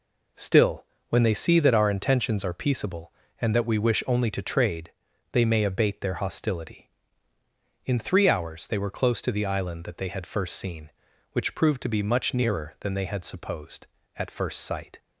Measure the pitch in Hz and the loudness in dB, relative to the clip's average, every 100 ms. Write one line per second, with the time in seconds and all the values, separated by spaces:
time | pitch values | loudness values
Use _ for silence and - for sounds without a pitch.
0 | _ _ _ - - 151 104 80 _ _ | _ _ _ -6 4 6 6 0 _ _
1 | _ 120 117 110 - 170 143 113 104 98 | _ 2 4 2 4 4 4 4 4 2
2 | - 131 - 104 92 87 143 135 101 85 | 0 0 0 -2 -2 -2 -2 0 -2 -6
3 | 82 _ _ _ 113 110 113 107 113 110 | -12 _ _ _ 0 2 2 2 2 2
4 | - 123 120 - - - 117 82 82 _ | 0 0 0 -2 -2 0 0 -2 -10 _
5 | _ _ _ 123 113 113 104 95 110 - | _ _ _ 0 2 4 2 2 0 0
6 | 95 92 95 - - 87 82 - _ _ | -6 -2 -2 -2 -2 -4 -8 -16 _ _
7 | _ _ _ _ _ _ _ _ - 123 | _ _ _ _ _ _ _ _ -2 -2
8 | - 196 196 101 85 80 - 104 101 - | 2 4 4 4 -2 -8 -4 -2 -2 0
9 | 127 117 - 104 98 98 90 82 85 - | 0 2 -2 -2 0 0 -2 -6 -10 -6
10 | 92 98 - 107 92 - 95 80 80 _ | -6 -6 -4 -4 0 -2 -2 -8 -14 _
11 | _ _ _ 127 - - 156 139 117 107 | _ _ _ -4 -4 2 2 2 -2 0
12 | 101 123 - 123 113 90 76 - 101 98 | 0 0 0 0 0 -2 -4 -6 -4 -2
13 | 90 98 - 92 - 82 76 - - _ | -4 -4 -6 -8 -8 -8 -8 -12 -12 _
14 | _ - 92 - 90 - - 78 78 - | _ -10 -10 -4 -4 -2 -2 -4 -8 -20
15 | _ _ | _ _